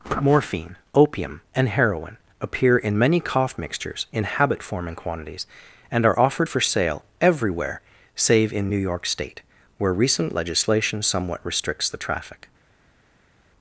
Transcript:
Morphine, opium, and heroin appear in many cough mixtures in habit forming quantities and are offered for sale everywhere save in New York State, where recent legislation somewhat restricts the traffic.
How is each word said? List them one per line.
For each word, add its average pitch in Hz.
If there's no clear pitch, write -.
Morphine, 120
opium, 92
and 127
heroin 98
appear 123
in 104
many 143
cough 131
mixtures -
in 117
habit 135
forming 87
quantities 80
and 117
are 101
offered 139
for 131
sale 85
everywhere 104
save 110
in 101
New 101
York 92
State, -
where 95
recent 135
legislation 101
somewhat 90
restricts -
the -
traffic. -